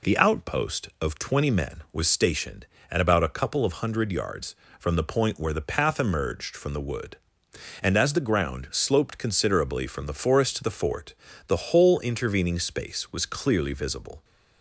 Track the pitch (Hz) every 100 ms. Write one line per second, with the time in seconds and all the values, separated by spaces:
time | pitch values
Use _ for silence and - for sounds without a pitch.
0 | - - 208 214 - 65 53 - - _
1 | 78 - - 139 147 98 65 - - 82
2 | 80 - 104 - - 50 - _ - 85
3 | 87 85 82 - 127 147 107 - 113 113
4 | 110 80 50 - - - _ - - 85
5 | 76 117 110 - 80 76 - - 151 147
6 | 120 80 64 - - - 76 73 71 64
7 | - - _ _ _ - - - 98 101
8 | 139 147 120 107 76 64 65 - - 135
9 | - - 117 98 107 92 69 65 65 -
10 | 71 73 123 135 131 - 110 - 76 60
11 | - - - - - 90 - 170 180 175
12 | 123 117 120 101 87 85 - - - -
13 | - 82 - - 143 95 71 67 71 65
14 | - - _ _ _ _